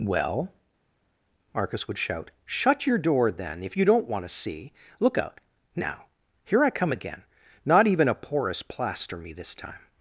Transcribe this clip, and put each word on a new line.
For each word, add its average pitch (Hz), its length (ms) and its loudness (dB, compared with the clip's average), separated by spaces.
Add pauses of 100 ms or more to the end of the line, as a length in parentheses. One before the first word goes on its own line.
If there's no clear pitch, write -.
"Well," 92 480 -2 (1000)
Marcus 104 340 -2
would 104 120 -6
shout, - 320 -6 (140)
"shut - 420 0
your 247 100 2
door, 139 340 2
then, 87 320 -8
if 95 140 -8
you 190 80 2
don't 208 240 4
want 101 160 -4
to 90 40 -10
see. - 440 -6 (260)
Look 247 200 2
out, 78 200 -6 (360)
now, - 320 -6 (380)
here 254 200 4
I 269 60 4
come - 200 -2
again. 92 340 -6 (400)
Not 185 220 6
even 160 220 4
a 110 60 2
porous 123 480 -2
plaster - 540 -6
me 82 160 -12
this 82 220 -10
time." - 320 -16 (140)